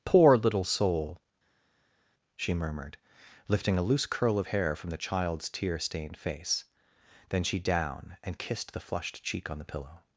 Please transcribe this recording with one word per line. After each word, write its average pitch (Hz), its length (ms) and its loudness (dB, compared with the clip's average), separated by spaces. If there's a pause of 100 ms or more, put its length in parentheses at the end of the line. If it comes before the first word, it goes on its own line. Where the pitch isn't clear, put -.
"Poor 160 300 10
little 107 280 2
soul," 82 580 0 (1160)
she - 160 -2
murmured, 78 440 -4 (520)
lifting 101 300 2
a 87 40 2
loose 127 240 0
curl 110 320 0
of 95 100 -2
hair 87 280 0
from 85 160 -8
the 80 60 -4
child's 87 520 -2
tear 87 300 -4
stained 76 380 -8
face. - 480 -6 (640)
Then 92 140 0
she 95 160 -2
down 85 640 -2
and 92 160 -8
kissed - 340 -8
the - 80 -8
flushed - 420 -8
cheek - 280 -6
on 76 80 -6
the 73 60 -10
pillow. 73 380 -10 (140)